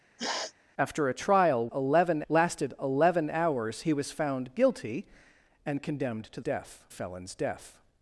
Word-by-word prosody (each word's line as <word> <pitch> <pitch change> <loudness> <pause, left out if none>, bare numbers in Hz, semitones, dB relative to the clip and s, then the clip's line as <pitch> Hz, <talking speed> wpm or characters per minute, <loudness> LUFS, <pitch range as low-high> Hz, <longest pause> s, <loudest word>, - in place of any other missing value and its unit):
After 150 -4 +1
a 125 - 0
trial 180 -13 +4
eleven 150 +4 +3
lasted 165 -2 +2
eleven 150 +4 +3
hours 130 -10 -1
he 160 - +1
was 145 -1 -2
found 135 -4 -4
guilty, 265 0 +1 0.6
and 145 -2 -3
condemned 135 -8 -4
to - - -13
death - - -6
felon's 90 +1 -10
death. - - -6
145 Hz, 125 wpm, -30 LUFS, 130-165 Hz, 0.6 s, trial